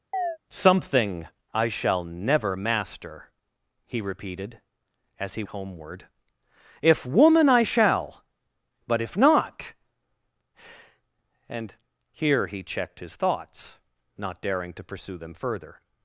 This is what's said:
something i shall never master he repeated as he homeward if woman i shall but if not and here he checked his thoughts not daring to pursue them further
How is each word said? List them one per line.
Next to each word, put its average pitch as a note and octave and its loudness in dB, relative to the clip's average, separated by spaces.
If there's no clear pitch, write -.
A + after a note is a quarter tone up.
something A2 2
i A2+ 0
shall G2 0
never F#2+ -2
master G2 -6
he A#2 -6
repeated G2 -10
as G2 -8
he G#2+ -6
homeward F#2 -12
if D#3 4
woman D4 8
i A#3+ 6
shall D3 0
but A2+ 2
if A2+ -6
not G3+ 2
and A2+ -8
here C#3 2
he F#2 -10
checked - -6
his F2 -12
thoughts - -4
not F#2+ -8
daring F2+ -4
to F2+ -12
pursue F#2 -12
them E2 -12
further G2+ -8